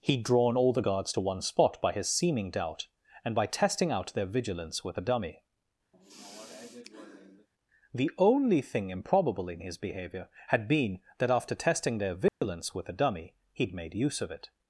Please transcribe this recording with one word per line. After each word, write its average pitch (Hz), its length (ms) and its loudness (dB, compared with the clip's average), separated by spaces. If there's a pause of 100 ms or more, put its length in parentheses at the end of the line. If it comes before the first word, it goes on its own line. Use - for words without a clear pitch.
He'd 123 220 2
drawn 120 320 4
all 127 160 4
the 123 80 0
guards 98 340 0
to 104 100 0
one 95 180 -2
spot - 400 2
by 92 140 2
his 104 180 -2
seeming 123 380 0
doubt 82 380 -6 (360)
and 117 100 -2
by 107 120 4
testing 190 440 0
out 101 240 -4
their 101 120 0
vigilance 90 580 -4
with 90 140 -6
a 92 40 -4
dummy. 123 420 -2 (2500)
The 131 240 0
only 220 440 6
thing 101 280 -2
improbable 98 580 2
in 87 120 -8
his 90 180 -10
behavior 90 500 -8 (200)
had 110 200 0
been 123 320 2 (180)
that 123 120 2
after 123 240 2
testing 139 440 0
their 98 160 0
vigilance 90 600 -2
with 90 140 -6
a - 60 -8
dummy, 95 400 -2 (180)
he'd 98 220 -2
made 85 200 -8
use 131 280 0
of 87 100 -6
it. - 180 -14 (200)